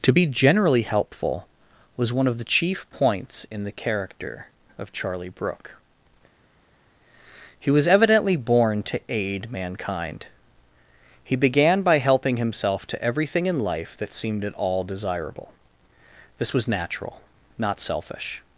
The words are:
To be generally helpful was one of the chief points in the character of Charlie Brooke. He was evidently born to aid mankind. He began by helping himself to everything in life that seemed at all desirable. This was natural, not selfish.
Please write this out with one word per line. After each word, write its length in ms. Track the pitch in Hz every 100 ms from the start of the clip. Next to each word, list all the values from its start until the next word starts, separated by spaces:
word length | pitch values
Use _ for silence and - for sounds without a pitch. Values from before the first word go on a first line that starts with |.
To 100 | -
be 140 | 139
generally 580 | 170 123 135 196 190 123
helpful 640 | 107 107 - - 78 76 - _ _ _ _ -
was 160 | 117
one 140 | 123 135
of 100 | 120
the 80 |
chief 400 | 117 - 170 190 -
points 520 | - 131 98 - - -
in 140 | 107
the 60 | 101
character 760 | - 120 107 95 - 117 57 - _ _ -
of 160 | 110
Charlie 400 | - 101 90 90
Brooke. 380 | - 101 - - - _ _ _ _ _ _ _ _ _ _ _ _ _ - - - - _
He 100 | -
was 200 | 147 151
evidently 480 | 196 220 220 196
born 480 | 165 117 120 113 107
to 160 | - - -
aid 380 | 117 98 98 107
mankind. 760 | 104 92 92 - 90 82 - - _ _ _ _ _ _ _ _ _
He 120 | -
began 460 | 131 135 131 151 196
by 160 | 185 151
helping 400 | 131 131 135 120
himself 480 | 117 - 101 98
to 180 | - -
everything 440 | 117 135 160 175 180
in 100 | 165
life 380 | 101 82 82 -
that 160 | 104
seemed 320 | - 113 107
at 80 | 104
all 280 | - 92 92
desirable. 720 | 92 95 101 87 73 - - _ _ _ _ _ _ - - _
This 160 | 120
was 140 | 131 117
natural, 560 | 98 - - - - _ _ _ -
not 240 | 104 -
selfish. 640 | - 78 - - - - _